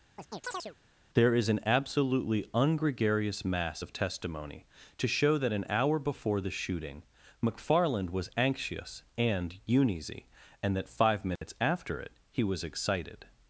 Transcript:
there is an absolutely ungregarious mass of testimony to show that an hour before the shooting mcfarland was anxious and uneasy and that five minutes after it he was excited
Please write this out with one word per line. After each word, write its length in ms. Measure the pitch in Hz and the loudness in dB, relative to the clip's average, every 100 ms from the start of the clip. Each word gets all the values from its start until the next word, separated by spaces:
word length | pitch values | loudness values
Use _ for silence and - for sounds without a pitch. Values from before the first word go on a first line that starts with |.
| _ - - 196 - 370 226 156 _ _ _ | _ -18 -12 -10 -8 -8 -10 -16 _ _ _
there 200 | - 120 | 4 6
is 160 | 120 107 | 4 2
an 100 | 107 107 | 0 2
absolutely 760 | 127 139 - 135 127 82 107 - | 0 2 0 2 0 2 -2 0
ungregarious 880 | 117 143 156 151 120 110 107 104 - | 0 2 2 -2 0 0 2 -2 -2
mass 380 | 92 90 85 - | -2 -2 -2 -6
of 120 | 87 | -10
testimony 720 | - 95 - 90 78 76 - - - - - | -2 -2 -2 -6 -6 -8 -12 -18 -20 -20 -4
to 120 | 123 | -2
show 300 | - 147 151 | 2 2 4
that 140 | 127 | 2
an 120 | 107 - | 0 0
hour 300 | 107 139 156 | 0 2 0
before 420 | 139 135 107 101 | -2 -4 0 0
the 120 | 92 | 0
shooting 500 | - - 87 73 73 - _ - _ | -4 -4 -4 -4 -10 -16 _ -20 _
mcfarland 680 | 113 - - 160 170 113 90 | -2 -2 2 4 4 2 0
was 200 | 92 90 - | -2 -2 0
anxious 680 | 135 131 - 85 - - _ - | 0 0 -4 -8 -10 -16 _ -2
and 400 | 117 95 87 95 - | 0 0 -2 -6 2
uneasy 640 | 127 131 85 80 - - - - - | 4 4 0 -6 -12 -14 -20 -20 -4
and 140 | 101 95 | 0 0
that 120 | - | -2
five 360 | - 110 104 | 2 4 4
minutes 300 | 95 90 - - | -2 -4 -8 0
after 380 | 123 175 - 69 | 0 0 -4 -8
it 140 | - - _ | -8 -16 _
he 140 | - | -2
was 180 | 104 87 | 0 0
excited 640 | 82 - - 95 78 - - _ | -4 -4 -2 -2 -4 -14 -20 _